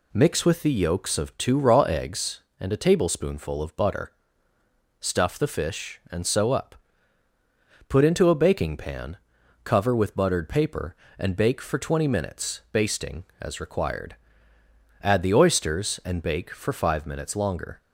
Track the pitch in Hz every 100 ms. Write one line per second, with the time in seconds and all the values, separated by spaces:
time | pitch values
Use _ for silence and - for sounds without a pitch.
0 | _ 101 165 - 175 165 156 120 82 90
1 | - - 76 - - 139 131 117 - 78
2 | 67 104 - - _ _ 95 104 180 190
3 | 87 - 71 73 - 71 78 - 98 -
4 | - _ _ _ _ _ _ _ _ _
5 | - - 90 - - - 76 - - -
6 | _ 87 85 107 110 131 - - _ _
7 | _ _ _ _ _ _ _ _ - 135
8 | 151 170 175 156 - - 82 73 - 67
9 | 64 85 _ _ _ _ - 104 113 120
10 | 101 - 95 90 78 151 151 - 87 -
11 | - - 98 90 110 135 - 135 - 160
12 | 151 107 65 - - - _ 110 107 -
13 | 67 69 - _ - - - - 76 -
14 | - - _ _ _ _ _ _ _ _
15 | 101 98 92 107 175 - 82 80 104 -
16 | 92 87 87 80 - - - - 87 78
17 | 73 71 71 104 101 87 - - _